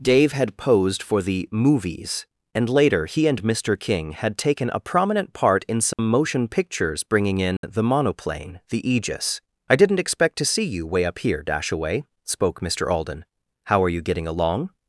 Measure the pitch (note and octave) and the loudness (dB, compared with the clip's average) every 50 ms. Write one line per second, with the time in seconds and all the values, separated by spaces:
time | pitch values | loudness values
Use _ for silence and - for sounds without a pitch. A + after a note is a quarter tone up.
0 | B2+ B2+ B2+ C3+ D3+ D3 C#3 C#3 C3 G#2+ - - - C#3 A#2+ G2+ F#2 F#2+ G2 - | 4 6 6 6 6 4 4 0 -2 -2 -2 -6 2 4 4 4 4 2 0 -4
1 | - - A2 G2+ F2+ G2 F#2+ F#2 F2+ - - G#2+ A#2 C#3 D3+ B2+ F#2 F2+ D#2 - | -4 -2 -2 0 0 0 -2 -2 -4 -4 -2 2 4 4 4 2 0 -4 -8 -8
2 | - - - - - _ _ _ _ _ _ A#2 A#2+ A2+ B2+ C#3+ D3+ C#3+ G2 E2+ | -10 -8 -10 -10 -10 _ _ _ _ _ _ -2 -2 2 4 4 4 6 4 2
3 | D#2 D#2 - D#3+ D#3 D#3 C3+ G2 F#2+ A2+ A2+ - - - G#2 - - - G#2+ E2+ | -2 -2 -2 0 2 2 0 0 -2 -2 -2 -2 0 -2 -2 -2 0 -2 -2 -2
4 | D#2 D#2 D2+ - - G#2+ G#2 - - D3+ D3 - C3 A#2+ - - _ - - F3+ | -2 -8 -8 -4 -4 -4 -4 -2 0 0 0 0 -2 -4 -4 -6 _ -2 0 0
5 | F#3+ G3+ G#3+ G#3 - - _ - C3+ A2 F#2+ G2 - - A2 A2+ A2 - - - | 0 2 -2 -4 -4 -6 _ 0 2 4 4 2 0 -2 -2 0 0 -2 -2 -2
6 | A2+ A2 A2+ C3 D#3 D#3 - C3+ A#2+ A2+ - F#3+ F#3 _ - - F#2 D#2+ D#2 - | 0 2 2 2 2 0 0 -2 -2 0 -2 -4 -4 _ -4 -4 -2 -2 -2 -6
7 | - _ A2 G#2 G2+ G2+ F#2+ F#2+ F#2+ F#2 F#2 - - - F#2 A2 A2 A#2 C3 D3 | -2 _ 2 2 2 2 0 0 0 0 -2 -4 -6 -4 -2 0 0 2 2 2
8 | C#3+ G#2+ E2+ - - E2+ D#2 D2+ D#2 - F2 F2 _ _ - A2+ - B2+ B2+ A#2+ | 0 0 -2 -4 -6 -8 -6 -6 -10 -14 -16 -18 _ _ -6 -4 0 0 0 0
9 | G#2 - - - - - - - _ _ _ _ _ _ C3 C3+ G3+ G3 G3+ F#3 | 0 -4 -6 -4 -4 -6 -6 -6 _ _ _ _ _ _ 6 6 6 4 4 -2
10 | E3+ - - - E3 D#3+ _ - D3+ - - A3 A3 E3+ G#2 E2+ D#2+ D#2+ F2+ F#2 | -2 -4 0 0 0 0 _ -2 -2 -2 0 -2 -4 -4 -4 -6 -6 -2 0 0
11 | F2 F2 - - - A#2 E2+ D2 D2 - D2+ D2+ D#2 - - D#2+ D#2+ D#2 F#2 C3+ | 0 0 -2 -2 -2 -2 -2 -2 -2 -4 -4 -4 -4 -4 -4 -4 -2 -4 -4 -4
12 | D3 _ _ _ _ - - _ G2+ F2+ E2+ - F#2+ E2+ - - - - F2+ E2 | -6 _ _ _ _ -8 -2 _ 0 0 0 -2 -6 -4 -4 -2 0 0 0 -2
13 | D#2+ - C#2+ D#2 - _ _ _ _ _ _ _ _ - G#2+ G2 F#2 F2+ E2+ E2+ | -2 -6 -10 -12 -14 _ _ _ _ _ _ _ _ 0 2 2 2 2 0 -2
14 | D#2 F2+ F2 F2 D#2+ D#2+ E2 F2 E2+ E2 E2+ A#2+ E3 F#3+ _ _ _ | -2 -2 -4 -2 -4 -4 -2 0 0 0 0 -2 -4 -8 _ _ _